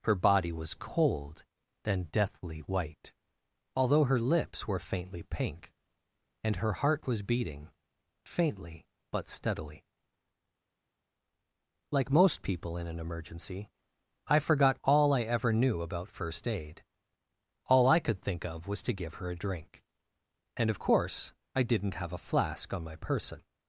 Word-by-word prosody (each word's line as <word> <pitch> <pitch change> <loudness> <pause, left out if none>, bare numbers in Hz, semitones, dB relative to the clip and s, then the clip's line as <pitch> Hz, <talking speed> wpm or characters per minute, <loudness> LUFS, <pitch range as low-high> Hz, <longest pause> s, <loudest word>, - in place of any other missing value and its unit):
Her 110 - +4
body 95 -2 +4
was 80 -1 -3
cold, 70 +1 -1 0.4
then 95 -5 -1
deathly 90 -5 -1
white, 85 -2 -4 0.6
although 140 +4 +5
her 130 -1 +3
lips 145 +8 0
were 95 -3 0
faintly 90 -1 -6
pink, 80 0 -5 0.7
and 110 -1 0
her 110 -1 0
heart 150 +7 +1
was 115 -5 0
beating, 100 -10 -3 0.5
faintly 95 - -3 0.2
but - - -3
steadily. 75 -1 -3 2.1
"Like 135 -3 +1
most 175 +5 +6
people 85 -2 -4
in 85 -1 -5
an 85 0 -6
emergency. 85 +4 -6 0.6
I 150 - +6
forgot 140 -3 +4
all 145 +1 +6
I 130 - +3
ever 115 0 +1
knew 115 -5 +2
about 85 +3 -5
first 85 +6 -5
aid. 80 -9 -5 0.8
All 130 -1 +7
I 160 +5 +7
could 95 - -2
think 85 -4 -3
of 85 0 -7
was 100 +1 -1
to 125 - 0
give 90 -4 -7
her 90 -3 -6
a 90 - -4
drink, 90 -3 -6 0.7
and 115 -1 +2
of 110 - -1
course - - +2 0.2
I 130 - +4
didn't 105 -5 0
have 85 -1 -5
a 90 - -5
flask - - -1
on 90 -4 -3
my 80 -1 -9
person. 80 - -2
95 Hz, 145 wpm, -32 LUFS, 85-125 Hz, 2.1 s, All